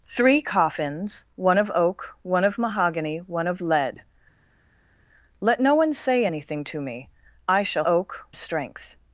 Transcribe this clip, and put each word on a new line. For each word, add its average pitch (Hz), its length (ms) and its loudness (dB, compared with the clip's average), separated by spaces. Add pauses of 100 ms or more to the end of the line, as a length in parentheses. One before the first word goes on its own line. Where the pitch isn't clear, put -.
Three 262 380 4
coffins, 165 840 -2 (100)
one 185 240 2
of 208 160 0
oak, 175 480 -2
one 180 200 0
of 202 140 0
mahogany, 170 640 -2
one 170 260 -6
of 180 160 -4
lead. 156 400 0 (1400)
Let 226 220 2
no 277 160 4
one 311 160 2
say 247 340 2
anything 151 480 -4
to 151 80 -8
me. 131 300 -10 (360)
I 196 180 2
shall 156 220 -2
oak 175 500 0
strength. - 600 -6 (180)